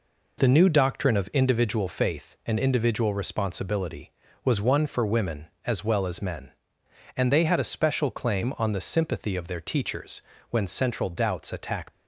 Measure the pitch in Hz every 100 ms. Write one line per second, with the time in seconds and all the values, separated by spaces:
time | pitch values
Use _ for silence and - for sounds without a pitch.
0 | _ _ _ - 127 139 185 147 135 -
1 | 135 107 95 131 131 117 120 113 95 -
2 | 107 80 - - - 107 135 123 117 110
3 | 110 101 98 - 98 - 92 104 90 71
4 | 73 _ _ _ - 107 107 143 151 -
5 | 107 113 95 76 78 _ - 107 107 104
6 | 92 87 95 78 67 _ _ _ _ -
7 | - - 127 143 165 170 - - 156 -
8 | 139 - 120 98 117 - 110 101 - 165
9 | 160 107 107 90 85 87 - 147 - 85
10 | - - _ - _ 117 98 - 127 -
11 | 98 85 110 90 - - - 98 - _